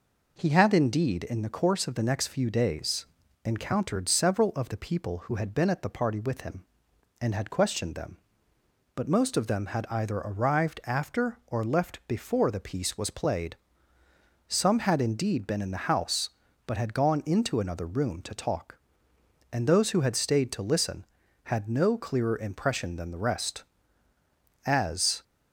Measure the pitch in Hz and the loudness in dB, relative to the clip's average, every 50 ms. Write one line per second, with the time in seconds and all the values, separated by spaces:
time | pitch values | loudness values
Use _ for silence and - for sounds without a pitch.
0 | _ _ _ _ _ _ _ - - 160 143 175 202 214 208 175 147 123 110 151 | _ _ _ _ _ _ _ -2 0 4 6 8 8 8 8 6 6 6 4 2
1 | 175 131 87 85 - - 120 113 107 107 - - - 175 196 - - 151 123 - | 2 2 0 -2 -2 -2 -2 -2 -2 -4 -2 0 2 2 2 2 -2 -4 -2 0
2 | 110 120 135 - - - - 139 127 113 104 113 123 101 78 76 - - - - | 0 0 0 0 -2 -4 -2 -2 -2 0 2 2 2 2 0 -2 -4 -4 -4 -4
3 | - _ _ _ _ _ _ _ _ 110 113 104 - - 180 208 196 - 107 95 | -8 _ _ _ _ _ _ _ _ -4 -4 -4 -2 -2 0 0 0 -2 -4 -4
4 | 92 - - - - 175 190 226 226 196 - 143 123 - 110 - - - 175 175 | -2 0 0 2 4 2 4 4 2 2 2 -4 -4 -4 -6 -10 -4 -4 -4 -4
5 | - 90 87 90 - - 120 98 110 101 101 147 165 202 180 - - - - - | -2 -4 -6 -6 -4 -4 -4 -4 -4 -2 0 0 2 2 0 -2 -4 -8 -2 -2
6 | 123 113 107 107 107 131 127 - - 85 - 92 - _ _ _ _ _ _ _ | -2 0 0 -2 -4 -4 -6 -4 -8 -10 -12 -12 -18 _ _ _ _ _ _ _
7 | _ _ _ _ 123 117 101 110 107 - - - 202 208 - - 95 85 80 82 | _ _ _ _ -2 -2 -2 -2 -4 -4 2 2 2 2 0 -6 -6 -6 -6 -8
8 | 80 82 - _ _ _ _ _ _ _ _ _ _ _ _ _ _ _ _ - | -10 -10 -12 _ _ _ _ _ _ _ _ _ _ _ _ _ _ _ _ -6
9 | 120 123 165 226 262 254 - 143 110 - 107 98 104 - - 117 104 - 113 113 | 0 2 4 4 2 2 2 -2 0 2 0 -2 -2 -2 -2 -4 -2 -2 -2 -2
10 | 110 104 104 98 - 107 98 101 117 135 147 151 165 156 - - - - 123 139 | -2 -2 -2 -4 -4 -4 -2 0 2 2 4 2 2 0 -2 -8 -6 -2 -2 -2
11 | 147 - - 240 240 240 233 _ _ _ 123 117 110 110 139 170 180 - - - | -2 -2 -2 -2 -2 -2 -4 _ _ _ -2 -2 0 2 2 2 0 0 -8 -20
12 | _ - 120 107 - - 240 254 226 135 104 98 - - - 92 90 - - - | _ -4 -4 -4 -2 -2 2 2 2 2 0 -4 -8 -6 -6 -4 -4 -4 -4 -2
13 | 107 - - - - 160 110 85 85 82 - _ _ _ _ _ _ _ _ _ | -4 -4 -4 -2 0 0 0 0 -2 -4 -8 _ _ _ _ _ _ _ _ _
14 | _ _ _ _ _ _ _ _ _ _ - - - 185 220 233 - 196 175 139 | _ _ _ _ _ _ _ _ _ _ -4 2 4 4 4 4 4 2 4 4
15 | 123 113 110 110 185 208 190 123 101 - 107 104 101 95 95 90 - - 160 107 | 4 0 0 0 0 0 0 -2 -2 -2 -2 -2 -2 -4 -4 -4 0 2 2 2
16 | 82 - - - - - _ _ _ _ _ _ _ - 117 92 117 110 110 135 | 2 -2 -4 -4 -4 -6 _ _ _ _ _ _ _ -6 -2 -2 -2 -2 0 2
17 | 139 151 156 147 - 156 165 214 233 - - 117 98 92 87 90 87 82 95 131 | 2 2 2 0 0 2 2 2 2 2 0 0 0 -2 -4 -4 -6 -4 -2 -2
18 | 147 120 82 87 - - - - - 123 98 82 - - - _ _ _ _ _ | -2 -2 -2 -6 -10 -12 -12 -6 -4 -4 -4 -4 -6 -14 -20 _ _ _ _ _
19 | _ _ _ _ _ _ _ _ _ _ - 120 120 123 165 202 220 - - 185 | _ _ _ _ _ _ _ _ _ _ -4 -2 2 4 4 4 4 4 2 2
20 | 131 127 110 - - - 147 143 131 - - - 98 104 151 165 - - 90 - | 2 2 0 0 0 2 2 2 2 0 -4 -6 -2 0 0 0 0 -2 -4 -10
21 | - _ _ _ _ _ _ _ _ - 123 110 104 107 113 131 170 208 233 226 | -14 _ _ _ _ _ _ _ _ -2 -2 -2 0 -2 0 2 2 2 2 0
22 | - - 135 127 117 113 113 - 107 104 95 - - 139 120 - - 87 87 85 | -4 -2 0 0 2 2 0 -2 -4 -8 -8 -2 -2 -2 0 0 -4 -6 -6 -6
23 | 85 85 85 85 101 120 110 - - - - - - _ _ _ _ _ _ _ | -6 -6 -6 -2 -2 -2 0 -2 -4 -8 -8 -10 -20 _ _ _ _ _ _ _
24 | _ _ _ _ _ _ _ _ _ _ _ _ _ 131 139 139 104 85 82 - | _ _ _ _ _ _ _ _ _ _ _ _ _ 2 2 2 2 0 -2 0
25 | - - - - _ _ _ _ _ _ | 0 -2 -2 -4 _ _ _ _ _ _